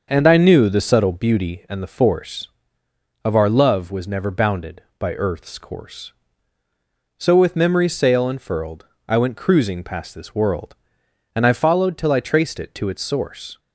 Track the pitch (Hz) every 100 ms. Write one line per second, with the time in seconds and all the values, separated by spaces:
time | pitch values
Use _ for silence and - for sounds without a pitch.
0 | _ 139 147 165 180 170 107 98 - 117
1 | 98 87 117 110 90 85 _ 98 95 -
2 | 120 80 - - - _ _ _ _ _
3 | _ _ 113 107 104 117 139 98 87 95
4 | 92 98 101 92 107 98 82 90 _ _
5 | 92 - 95 85 - - - - - -
6 | - _ _ _ _ _ _ _ _ _
7 | _ _ - 180 180 165 170 180 175 -
8 | 131 123 127 135 - 82 80 80 - _
9 | - 113 123 117 - 180 101 90 87 90
10 | - - - 107 107 85 - _ _ _
11 | _ _ _ 107 120 120 156 175 185 170
12 | 156 135 - 156 160 - 78 - 101 92
13 | - 143 98 - - - _